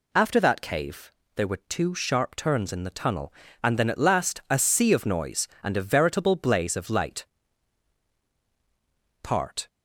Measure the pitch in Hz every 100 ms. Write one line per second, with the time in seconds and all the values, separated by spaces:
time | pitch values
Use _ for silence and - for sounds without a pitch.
0 | _ 180 214 233 180 107 - 80 71 -
1 | - _ _ - 101 95 _ - 175 180
2 | - 127 - - 160 135 95 90 90 -
3 | 135 90 69 - - _ 120 117 113 -
4 | 160 185 180 - _ 135 - - 233 147
5 | 110 87 71 - - - 101 98 95 139
6 | 170 196 185 190 127 101 87 98 90 110
7 | 73 - - _ _ _ _ _ _ _
8 | _ _ _ _ _ _ _ _ _ _
9 | _ _ - 101 67 - - _